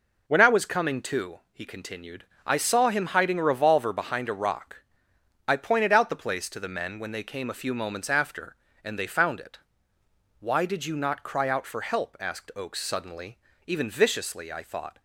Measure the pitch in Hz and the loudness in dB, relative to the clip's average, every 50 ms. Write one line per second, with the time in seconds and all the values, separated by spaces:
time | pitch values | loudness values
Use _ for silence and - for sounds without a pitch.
0 | _ _ _ _ _ _ 143 170 220 247 233 196 - - - 185 170 151 139 127 | _ _ _ _ _ _ 6 8 8 8 8 4 2 0 -2 -2 0 0 -2 -4
1 | - - 143 127 95 90 85 - _ _ _ - 110 - - 95 90 - 95 87 | -4 -2 -2 -2 -4 -4 -10 -16 _ _ _ -14 -12 -12 -12 -14 -12 -12 -12 -12
2 | 85 85 85 90 - _ _ _ _ - 139 151 - - - - - 240 208 214 | -12 -14 -14 -16 -18 _ _ _ _ -2 0 0 2 4 4 6 4 4 2 0
3 | 190 165 - 185 185 180 185 175 160 156 135 123 143 156 160 147 117 113 98 98 | -2 2 2 2 2 2 0 2 2 2 4 6 6 6 6 6 4 0 -2 -2
4 | 101 - 123 120 123 113 107 98 104 101 90 - - _ - - _ _ _ _ | -4 -2 -4 -4 -2 -4 -4 0 0 0 0 -2 -8 _ -20 -20 _ _ _ _
5 | _ _ _ _ _ _ _ _ _ - 139 139 - - 226 226 220 202 208 220 | _ _ _ _ _ _ _ _ _ 0 0 0 2 0 2 2 4 6 6 6
6 | 233 - - - - 113 95 92 - - - 104 98 92 92 87 87 92 104 107 | 6 4 -2 -4 -2 -2 -2 -2 -4 -8 -8 -8 -8 -6 -6 -6 -6 -6 -6 -8
7 | 110 110 110 110 104 - - 135 131 120 104 - - 127 123 120 113 107 101 101 | -8 -8 -6 -8 -8 -8 -8 -6 -6 -6 -6 -4 -4 -2 -2 -2 -4 -4 -4 -6
8 | - - 139 147 147 - - - 78 - - _ _ _ _ _ - 107 110 101 | -2 0 0 0 0 -2 -6 -14 -14 -14 -18 _ _ _ _ _ -10 -8 -6 -6
9 | 98 92 - 160 170 170 127 95 - - - - _ _ _ _ _ _ _ _ | -6 -2 2 2 2 2 0 -6 -12 -18 -20 -20 _ _ _ _ _ _ _ _
10 | _ _ _ _ _ _ _ _ 104 110 127 156 180 175 202 170 139 156 160 147 | _ _ _ _ _ _ _ _ -4 0 2 2 2 0 -2 -6 -4 -6 -4 -2
11 | 143 139 143 - _ - - 139 139 135 131 135 - - - 113 101 - - 226 | -2 -2 -2 -4 _ -4 -2 0 2 2 0 0 -2 -4 -8 -8 -4 -2 -2 -2
12 | 139 - _ - 95 92 85 - _ - - 101 92 82 - - - - 107 92 | -2 -4 _ -8 -8 -6 -6 -8 _ -12 -10 -10 -10 -8 -8 -8 -6 -4 -4 -4
13 | 85 90 85 85 90 98 123 _ _ _ _ _ _ - 180 156 131 110 - 139 | -4 -8 -12 -10 -12 -12 -14 _ _ _ _ _ _ -6 -4 -4 -4 -4 4 4
14 | 208 233 - - 92 - - 90 85 82 80 82 82 - - 87 73 76 _ _ | 4 4 4 -4 -6 -8 -10 -10 -10 -8 -10 -10 -10 -8 -8 -8 -8 -10 _ _